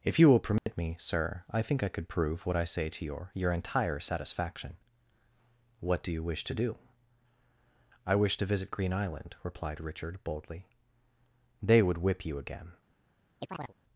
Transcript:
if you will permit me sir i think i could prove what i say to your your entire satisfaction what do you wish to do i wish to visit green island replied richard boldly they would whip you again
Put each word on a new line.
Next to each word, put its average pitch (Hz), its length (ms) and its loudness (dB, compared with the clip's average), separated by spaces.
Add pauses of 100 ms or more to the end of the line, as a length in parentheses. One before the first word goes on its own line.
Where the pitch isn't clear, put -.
if - 140 0
you 160 120 10
will 123 100 8
permit - 380 0
me 82 220 -4
sir 85 520 -2
i 113 100 0
think 135 220 -2
i 98 60 -2
could - 200 -8
prove 80 360 0
what 90 100 0
i 85 100 2
say 80 240 -2
to - 160 -8
your 73 300 -8
your 90 160 2
entire 87 480 0
satisfaction - 760 -4 (1000)
what 90 220 0
do 90 100 -4
you 80 120 -2
wish 82 220 -4
to 135 100 -4
do 117 240 -2 (1200)
i 92 120 4
wish 104 240 2
to 104 80 -2
visit 95 260 -2
green 92 220 -2
island 95 500 -6
replied 78 380 -6
richard 80 420 -8
boldly 82 460 -8 (920)
they 110 220 8
would 87 140 2
whip 90 280 0
you 76 120 -4
again 85 380 -12 (1200)